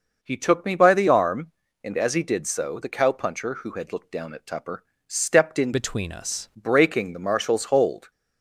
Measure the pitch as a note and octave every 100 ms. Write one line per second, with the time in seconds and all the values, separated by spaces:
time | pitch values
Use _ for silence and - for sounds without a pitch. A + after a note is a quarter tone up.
0 | _ _ - B2+ - E3+ F#3+ F3+ F3+ F#3+
1 | F#3+ A#2+ F2 G#2 E3 _ _ _ - G2
2 | A#2+ D3+ - G2 D#2 - D2 - - -
3 | C3+ - G2+ E2+ A#2 C3 A2 F#2+ E2 F2
4 | _ E2+ E2 D2+ - D#2+ - F#2 _ _
5 | _ - - E3 D#3 - B2+ B2+ - A2+
6 | F2+ - - - - A2 A2+ C3+ D#3+ B2+
7 | F#2+ F2 F#2+ A2 - A2+ - C#3 G2+ A1+
8 | - _ _ _